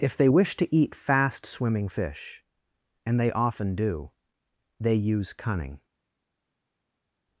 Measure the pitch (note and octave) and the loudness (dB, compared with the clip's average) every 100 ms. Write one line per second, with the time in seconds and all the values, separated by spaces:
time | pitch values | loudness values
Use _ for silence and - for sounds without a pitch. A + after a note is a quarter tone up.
0 | C3 - C3+ D3 G3 - F3+ D#3+ D3+ - | -4 2 4 6 2 -2 2 2 2 -2
1 | - C3+ C3+ - - - A#2+ A2 G2+ - | 0 2 2 -4 -14 -4 0 0 -2 -4
2 | E2 C#2 - - _ _ _ _ _ _ | -4 -6 -16 -20 _ _ _ _ _ _
3 | - A#2+ A#2+ G#2+ A#2+ - G2+ F#2 G#2+ D#2 | -2 0 0 2 0 0 -4 0 -2 -2
4 | C#2+ _ _ _ _ _ _ _ A2+ A2 | -8 _ _ _ _ _ _ _ 0 2
5 | G#2 G#2+ G2 - A#2+ F#2 C#2 C#2+ _ _ | 2 0 -2 -6 -6 -4 -6 -12 _ _
6 | _ _ _ _ _ _ _ _ _ _ | _ _ _ _ _ _ _ _ _ _
7 | _ _ _ _ | _ _ _ _